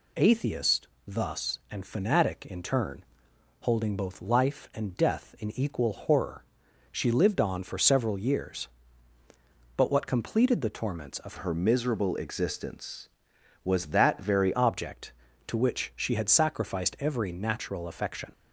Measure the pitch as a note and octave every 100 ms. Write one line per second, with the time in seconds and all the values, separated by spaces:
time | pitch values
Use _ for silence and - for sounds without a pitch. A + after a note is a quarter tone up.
0 | _ - E3+ A#3 A2 D#2+ - - - _
1 | - G2+ F2+ D2 - - _ G2+ - G#2+
2 | G2 D#3+ C3 D#2+ - F2+ - C3 E2+ C#2
3 | - _ _ _ _ _ - A2+ G#2+ G2+
4 | F#2+ - F#2+ A#2+ C3 - - - G#2 F2
5 | D#3 D#2 - - G#2 A2+ C#3+ - A#2+ F#2
6 | - C#3+ - - _ _ _ _ _ -
7 | A#2+ A#2 G3+ F#3 G#2 F#2 F2+ F#2+ - C3+
8 | A2+ G2 A2+ C#3+ C2+ - - _ _ _
9 | _ _ _ - _ _ _ - C3 C#3
10 | - B2 - A3 A#3+ G3+ A#2 - A2 E2+
11 | C#2+ - G2 - F#2 E2+ F#2+ B2 A#2+ G#2
12 | G2 - D#2 - F2 - C#2 - - -
13 | - _ _ _ _ _ F#2 F#2 D2+ F#2+
14 | C3 - F#2 G2 F#2+ - B2 - D#2+ -
15 | - _ _ _ - A2+ B2 - - -
16 | - A2 G#2+ - D#3 - A2 F#2+ F2+ -
17 | D3 C3+ G2 F2+ A2 G#2+ - F#2 E2+ -
18 | G#2 - - _ _